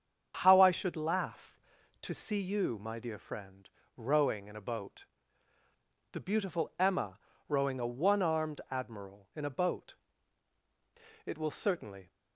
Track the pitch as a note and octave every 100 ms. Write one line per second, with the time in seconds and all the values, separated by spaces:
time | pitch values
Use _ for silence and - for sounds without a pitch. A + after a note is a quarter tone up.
0 | _ _ _ - F#3 F#3+ F#3 F3+ F3+ D#3+
1 | D#3 F#3 C#3 - - _ _ _ _ _
2 | - E3+ - G#3 F#3 G#3 E3+ G#2+ A2 A2+
3 | A#2 G#2+ - A2+ G2 F#2+ - _ _ -
4 | A#2 D3 C#3 G#2+ G2+ G#2+ G2 A2+ G2 -
5 | - _ _ _ _ _ _ _ _ _
6 | _ D#3+ D#3 G#3+ F#3+ E3+ D3 - F#3 F3
7 | G#2 F#2 _ _ _ C#3+ C#3 C3 A#2+ A#2+
8 | F#3 G3+ F3 D#3+ D#3 D3 - C3 A2+ G#2+
9 | G2 G2+ G2 - D3 C#3+ F3+ A2+ - -
10 | _ _ _ _ _ _ _ _ _ _
11 | - - - D#3 D#3 - G#3 F3 A2+ G2
12 | F#2 _ _